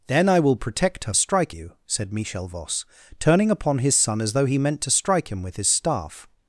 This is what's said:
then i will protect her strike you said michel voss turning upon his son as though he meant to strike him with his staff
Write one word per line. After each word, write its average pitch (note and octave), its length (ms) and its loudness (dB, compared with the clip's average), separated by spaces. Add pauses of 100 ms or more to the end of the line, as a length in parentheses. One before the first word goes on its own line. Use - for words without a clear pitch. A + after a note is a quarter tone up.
then E3 220 4
i F#3 100 6
will C#3 160 4
protect - 500 -2
her - 80 -6
strike - 400 0
you E2 240 -14 (120)
said G2 260 -6
michel G2+ 360 -6
voss F2 360 -8 (340)
turning F#3+ 320 4
upon D3 280 0
his C3 180 2
son G#2+ 240 0
as G#2+ 120 -2
though C3+ 140 2
he C3+ 120 0
meant D3 240 -2
to - 80 -8
strike - 400 0
him F#2+ 120 -6
with F#2 140 -10
his G2+ 120 -2
staff - 640 -2 (180)